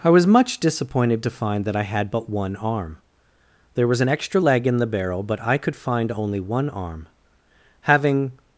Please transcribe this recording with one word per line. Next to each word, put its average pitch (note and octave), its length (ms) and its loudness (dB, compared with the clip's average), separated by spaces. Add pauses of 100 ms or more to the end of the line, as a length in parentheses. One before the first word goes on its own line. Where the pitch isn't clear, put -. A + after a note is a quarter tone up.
I E3+ 60 4
was F3 160 6
much A#3+ 340 4
disappointed B2 640 0
to B2 60 -2
find G#2 360 -4
that G#2 100 -2
I G#2 80 0
had G#2 260 -4
but A2 200 -4
one G2+ 260 -4
arm. G2+ 440 -6 (760)
There A#2+ 120 2
was A#2+ 140 2
an B2+ 80 2
extra E3+ 320 0
leg C3 280 2
in B2 100 2
the A#2+ 100 0
barrel, F#2+ 380 -4
but G#2 180 -4
I B2 160 0
could D3+ 160 -4
find A#2 380 -4
only G#2 280 -4
one A#2+ 280 -4
arm. E2 400 -10 (720)
Having C#3 560 2 (180)